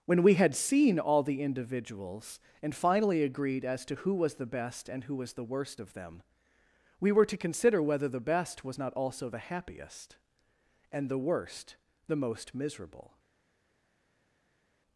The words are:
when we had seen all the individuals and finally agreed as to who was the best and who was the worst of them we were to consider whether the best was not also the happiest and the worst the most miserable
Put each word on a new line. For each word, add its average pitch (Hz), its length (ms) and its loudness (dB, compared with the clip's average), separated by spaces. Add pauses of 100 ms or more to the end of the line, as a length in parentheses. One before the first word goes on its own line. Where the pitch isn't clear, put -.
when 175 180 6
we 202 100 10
had 175 220 6
seen 269 440 4
all 147 240 4
the 139 180 -2
individuals 117 960 -6 (220)
and 151 120 -4
finally 185 500 2
agreed 135 400 -2
as 127 220 -4
to 143 100 -4
who 185 180 -2
was 170 220 0
the 127 120 -8
best 120 420 -8
and 127 140 -8
who 139 120 -6
was 127 180 -8
the 127 100 -8
worst 131 380 -6
of 101 140 -12
them 85 300 -14 (760)
we 196 120 4
were 208 140 8
to 208 120 -6
consider 180 440 2
whether 147 260 2
the 127 140 -4
best 160 420 -2
was 131 140 -8
not 131 160 -6
also 131 360 -4
the 113 100 -8
happiest - 760 -12 (760)
and 143 180 -4
the 135 100 -2
worst 131 560 -4 (320)
the 156 80 -2
most 123 400 -4
miserable 127 580 -10 (1800)